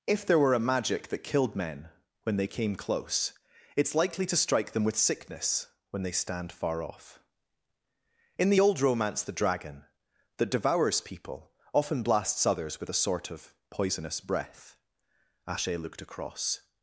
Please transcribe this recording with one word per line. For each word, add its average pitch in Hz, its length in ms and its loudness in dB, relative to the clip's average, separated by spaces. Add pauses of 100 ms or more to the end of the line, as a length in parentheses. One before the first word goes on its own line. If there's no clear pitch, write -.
"If 208 180 0
there 165 140 6
were 135 160 6
a 117 40 2
magic 120 500 0
that - 200 -6
killed 131 260 2
men 82 340 -6 (340)
when 104 140 0
they 98 100 2
came 107 280 -2
close, - 580 -4 (420)
it's 143 180 2
likely 185 320 0
to 175 100 -2
strike 113 360 2
them 110 120 0
with 107 140 0
sickness - 720 -2 (240)
when 98 100 -4
they 92 100 -2
stand 90 400 -4
far 82 300 -4
off. - 380 -12 (1200)
In 185 100 4
the 196 120 6
old 196 200 6
romance 117 440 2
the 101 100 -6
dragon, 85 520 -2 (520)
that 107 140 0
devours 135 500 2
people, 78 500 -12 (220)
often 143 280 2
blasts 107 440 2
others 85 340 0
with - 100 -8
a 90 140 0
sort 90 260 -2
of - 240 -14 (160)
poisonous 92 520 -4
breath." - 560 -6 (680)
Ashe 87 220 -4
looked 85 340 -6
across - 600 -8 (220)